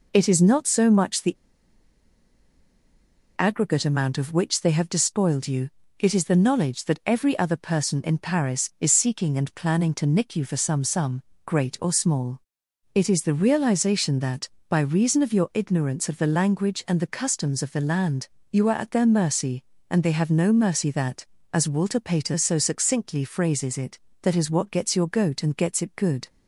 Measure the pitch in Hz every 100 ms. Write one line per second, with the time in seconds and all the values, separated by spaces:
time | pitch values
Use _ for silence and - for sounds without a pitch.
0 | _ 202 190 170 180 277 - - 226 208
1 | 185 - 180 - _ _ _ _ _ _
2 | _ _ _ _ _ _ _ _ _ _
3 | _ _ _ - 185 214 208 147 151 139
4 | 135 135 139 165 202 - 175 156 170 170
5 | - - 185 143 135 131 131 _ - _
6 | 196 196 - 180 214 269 143 127 - 160
7 | - 233 285 - 175 165 - 165 - 143
8 | 165 160 - 180 135 127 - _ 160 -
9 | 240 226 165 135 139 - 165 165 165 151
10 | 147 160 240 170 135 143 - 151 135 185
11 | 139 127 _ - - 156 131 - 175 165
12 | 180 139 123 131 _ _ _ _ _ 202
13 | 190 180 - 147 214 302 269 190 196 202
14 | - 135 131 127 - - _ 160 143 170
15 | 240 294 269 214 170 - 202 175 143 131
16 | - 151 151 156 196 196 196 196 - 175
17 | 175 - 262 - 147 135 139 151 143 175
18 | 185 131 - - _ 208 214 - - 233
19 | 233 214 170 - 135 127 _ - _ 175
20 | 165 156 165 160 185 226 214 156 151 143
21 | 131 - - - _ 170 151 147 190 247
22 | - 170 - 165 - 160 - 151 - 254
23 | - 147 135 - 170 143 131 135 131 -
24 | - _ 185 175 151 160 208 180 - 185
25 | 170 233 190 139 156 147 170 - - -
26 | 185 131 - _